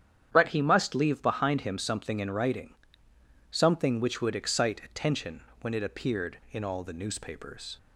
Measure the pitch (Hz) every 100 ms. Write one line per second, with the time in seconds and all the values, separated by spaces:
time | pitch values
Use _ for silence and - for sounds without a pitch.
0 | _ _ _ 160 165 156 143 190 - 131
1 | 156 131 120 - 139 143 104 95 - 110
2 | - 107 98 101 127 110 76 - _ _
3 | - - - - - - 165 170 143 117
4 | 123 - 113 107 - - 117 104 - -
5 | 151 143 - 80 - - 117 113 101 -
6 | 135 107 87 - - 113 101 92 90 85
7 | 104 - - 78 73 - - - _